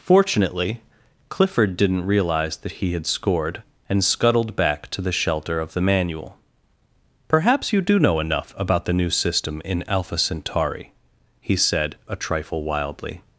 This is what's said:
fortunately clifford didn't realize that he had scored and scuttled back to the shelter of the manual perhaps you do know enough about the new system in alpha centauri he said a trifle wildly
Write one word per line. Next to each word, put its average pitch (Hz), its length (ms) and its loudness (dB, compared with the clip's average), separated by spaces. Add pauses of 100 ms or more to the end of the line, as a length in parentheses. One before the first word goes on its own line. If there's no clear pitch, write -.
fortunately 107 800 2 (480)
clifford 107 480 2
didn't 92 300 2
realize 85 500 0
that - 160 -10
he 90 200 -2
had 85 120 -4
scored 85 560 -2 (260)
and 98 160 2
scuttled 117 520 0
back 76 340 0
to - 120 -6
the 92 100 -2
shelter 82 480 -2
of 80 140 -6
the 92 60 -2
manual 90 600 -2 (880)
perhaps 208 460 2
you 196 80 2
do 208 180 2
know 90 200 4
enough 78 380 -4
about 92 280 0
the 90 80 0
new 90 160 2
system 80 560 -2
in 90 220 -2
alpha 92 300 -2
centauri - 760 -4 (480)
he - 140 2
said 78 420 0 (100)
a 104 80 -6
trifle 80 480 -4
wildly 76 580 -6 (160)